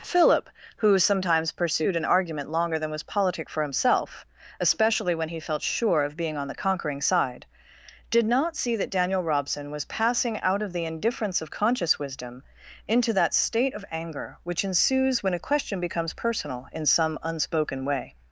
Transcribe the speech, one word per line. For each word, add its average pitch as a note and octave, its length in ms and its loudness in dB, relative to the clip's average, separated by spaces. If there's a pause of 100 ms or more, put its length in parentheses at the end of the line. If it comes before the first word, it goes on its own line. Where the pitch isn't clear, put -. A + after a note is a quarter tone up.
Philip, B3+ 460 4 (280)
who G#3 200 6
sometimes F3+ 540 2
pursued E3+ 440 0
an D#3+ 100 0
argument E3 440 2
longer E3 300 0
than D#3 100 -2
was D3+ 140 -4
politic F#3 440 0
for - 140 -2
himself, E3+ 640 0 (320)
especially G#3 560 0
when D#3+ 140 0
he E3 140 -6
felt D#3 200 -2
sure E3 440 2
of D3 100 -6
being D#3 220 -2
on C#3 100 -2
the C3 80 -6
conquering E3+ 460 -2
side, C3 440 0 (640)
did A3+ 160 4
not C#4 300 2
see A#3 220 0
that F#3+ 140 -2
Daniel F#3 300 2
Robson D3 500 0
was D3 120 -6
passing A#3 560 -2
out G3 220 0
of F#3+ 100 -4
the E3+ 140 -2
indifference F#3 560 -2
of D#3 100 -10
conscious A3 480 0
wisdom C3 440 -8 (440)
into A#3 240 2
that F#3 220 2
state B3+ 400 0
of G#3 180 -8
anger D3 520 -6
which F3 200 -2
ensues C4 580 0
when F#3 120 0
a E3+ 60 -2
question - 420 -2
becomes E3+ 320 -2
personal C#3+ 600 -4
in D#3+ 140 -4
some D#3+ 380 2
unspoken D#3 600 -2
way. C3 300 -2 (180)